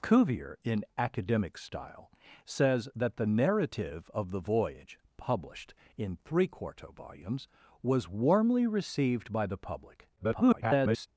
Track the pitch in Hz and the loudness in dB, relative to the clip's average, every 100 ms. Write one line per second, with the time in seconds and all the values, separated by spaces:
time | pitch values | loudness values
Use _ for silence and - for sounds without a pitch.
0 | - 233 196 120 71 78 117 107 - - | 6 6 6 0 -6 -8 -2 -2 -2 -4
1 | 120 - 95 113 98 - - - - - | -2 -2 0 0 0 -8 -12 -12 -12 -16
2 | - _ - - - - 135 127 120 113 | -20 _ -20 -20 -14 0 2 2 -2 -4
3 | 120 - 107 107 147 214 165 - 98 82 | -4 0 2 4 4 2 0 -4 -6 -8
4 | - 107 92 95 90 113 87 65 - - | -6 -6 -4 -6 0 0 0 -4 -20 -20
5 | _ - - 117 76 - - - - - | _ -12 -4 -4 -4 -16 -20 -20 -20 -8
6 | 101 87 - 165 185 - 87 - 104 - | -6 -8 -4 0 0 -2 -12 -10 -18 -16
7 | - - 92 135 - _ - _ 123 131 | -18 -14 -6 -6 -8 _ -20 _ 0 0
8 | 87 101 127 202 233 247 240 214 - - | 0 0 4 4 4 2 2 0 -2 0
9 | 131 120 - 107 101 95 - 76 - - | 2 0 -2 -2 -2 -4 -8 -10 -10 -20
10 | - _ 104 - 254 - 113 139 131 113 | -20 _ -4 4 4 4 2 2 4 0
11 | - | -2